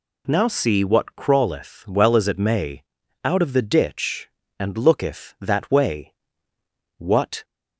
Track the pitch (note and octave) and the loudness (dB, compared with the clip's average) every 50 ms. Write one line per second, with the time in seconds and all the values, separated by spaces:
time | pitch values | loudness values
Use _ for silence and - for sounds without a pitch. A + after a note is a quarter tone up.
0 | _ _ _ _ _ - C#3+ F3 A3 B3 - - - A#2+ G#2 G2 G2 F#2+ G#2+ A2+ | _ _ _ _ _ -2 0 0 0 -2 -2 -2 -2 0 0 0 0 2 2 2
1 | - - _ - - - C#3 C#3 B2+ F#2 D2+ C#2+ - - - - - G#2 F#2 G2 | 0 -2 _ -8 0 0 2 2 2 0 -4 -8 -12 -18 -20 -20 -14 -4 2 4
2 | G#2 A#2 A#2+ A2+ F#2+ G2+ E2+ F2 G2+ G#2+ A2+ G#2 D#2+ D2 C#2+ C#2 _ _ _ _ | 4 6 4 4 2 2 -2 0 0 0 0 0 -2 -4 -8 -12 _ _ _ _
3 | _ _ _ _ - C3+ E3 F#3+ F3 C#3+ B2 B2+ A2 G#2 D#3 D#3+ G2+ C#2+ - - | _ _ _ _ -4 -2 0 0 -2 0 0 -2 -2 2 2 2 2 0 -4 -8
4 | - - - - - _ _ _ _ _ _ _ G2 G2+ F2+ A2 B2 D#3 D#3 - | -8 -8 -8 -10 -14 _ _ _ _ _ _ _ -6 -4 -4 2 2 2 2 2
5 | - D#2 D2+ - - - _ _ G2 F#2+ G#2 G2+ - _ C#3 C#3+ C#3 F#2+ D2+ D2+ | -4 -8 -8 -10 -20 -20 _ _ -4 -4 -4 -4 -2 _ 0 2 2 0 -4 -8
6 | C#2+ _ _ _ _ _ _ _ _ _ _ _ _ _ _ _ _ _ _ _ | -12 _ _ _ _ _ _ _ _ _ _ _ _ _ _ _ _ _ _ _
7 | E2+ F2 G#2 B2+ C#3+ _ - - - _ _ _ _ _ _ | -4 0 0 0 0 _ -10 -18 -18 _ _ _ _ _ _